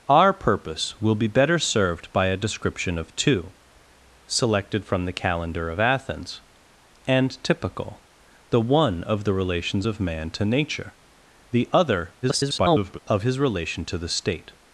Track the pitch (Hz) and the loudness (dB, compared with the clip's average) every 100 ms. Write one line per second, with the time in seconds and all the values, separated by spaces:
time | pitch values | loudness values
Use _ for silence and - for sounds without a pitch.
0 | - 147 190 190 - 98 - 80 - - | 6 6 6 4 0 0 -2 -8 -8 -2
1 | 107 110 113 131 143 170 - 113 92 85 | 0 2 2 2 4 2 0 2 2 0
2 | - 101 95 95 107 - 95 - - 85 | -2 0 0 0 -4 -4 -6 -4 -4 -4
3 | 82 - - 107 87 - _ - - - | -6 -2 0 0 -2 -18 _ -20 -20 -20
4 | - - - - 120 104 95 110 - 95 | -20 -20 -6 -2 2 0 0 -6 -2 -2
5 | 90 90 95 85 85 82 82 85 117 135 | -2 -2 -2 -2 -4 -4 -4 0 2 0
6 | - 78 - - _ _ _ _ _ _ | -4 -10 -10 -14 _ _ _ _ _ _
7 | - 131 127 - - 160 - - - - | 0 2 2 -2 -4 -4 -4 -6 -12 -12
8 | _ _ _ - _ 123 113 147 143 85 | _ _ _ -20 _ 0 4 2 2 -2
9 | 87 107 104 95 92 87 - 101 110 101 | -4 -2 0 0 0 -2 -2 -2 -2 -2
10 | 90 80 80 - 104 127 151 - - _ | -4 -4 -6 -4 0 0 -2 -6 -12 _
11 | _ _ _ _ - 120 - 160 160 95 | _ _ _ _ -2 0 2 2 4 0
12 | 85 - 127 - 139 - 180 151 92 - | -2 -4 -2 -2 -2 2 4 4 0 -8
13 | - 107 117 127 143 92 80 - 80 87 | -2 0 0 0 0 0 -4 -6 -6 -6
14 | 82 - - 85 - - _ | -4 -4 -4 -4 -10 -20 _